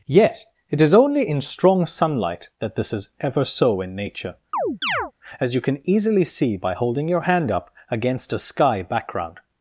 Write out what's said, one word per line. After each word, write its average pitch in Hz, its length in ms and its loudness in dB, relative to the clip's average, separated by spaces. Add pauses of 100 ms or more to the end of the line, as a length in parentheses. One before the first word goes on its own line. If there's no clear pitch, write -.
Yet 180 400 4 (240)
it 147 100 2
is 156 140 6
only 285 320 4
in 147 140 -2
strong 185 440 2
sunlight 117 640 -2 (100)
that 120 160 -6
this - 160 -2
is 104 180 -6 (100)
ever 139 260 -2
so 110 360 0
in 92 140 -8
nature, - 380 -8 (1040)
as 123 160 -2
you 127 60 0
can 143 240 -2
easily 202 400 2
see 123 320 0
by 92 200 -4
holding 123 340 -2
your 175 120 0
hand 170 300 0
up 90 180 -2 (200)
against 127 420 -2
a 110 80 -2
sky 120 420 0
background. 87 600 -6 (200)